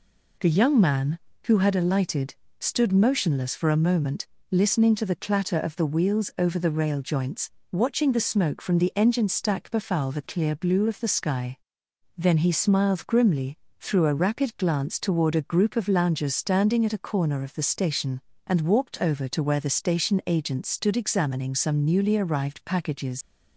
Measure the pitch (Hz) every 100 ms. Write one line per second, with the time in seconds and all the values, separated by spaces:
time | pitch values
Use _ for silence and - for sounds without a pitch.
0 | _ _ _ _ 175 156 254 277 165 135
1 | 139 165 - - - 214 196 190 175 190
2 | 180 147 135 - - - - - 233 190
3 | 226 269 175 139 127 - 160 156 170 180
4 | 143 143 - - _ 180 208 - 226 214
5 | 190 175 - 202 190 170 - 151 151 156
6 | 185 208 202 - 180 170 170 151 156 143
7 | 131 139 131 180 - - _ 175 254 -
8 | 294 233 - 208 165 143 - 175 180 -
9 | 226 240 208 - - 185 - 226 - 170
10 | 135 147 - 175 160 156 175 185 214 208
11 | 220 - 160 127 123 131 _ _ _ _
12 | _ - 175 160 175 165 - 196 196 185
13 | - 233 233 143 131 151 - _ - 190
14 | 156 143 185 226 269 - 180 147 139 -
15 | - 170 160 156 147 170 214 240 202 185
16 | 175 160 143 - - 190 202 233 226 208
17 | - 202 160 139 139 - - - 180 -
18 | 135 127 - - - 175 156 220 269 -
19 | 175 143 131 - 143 147 143 - - 170
20 | - 196 - 165 - 135 - - 208 214
21 | 208 196 147 131 131 131 160 147 147 185
22 | 202 214 185 147 139 - - 180 160 143
23 | 131 127 - _ _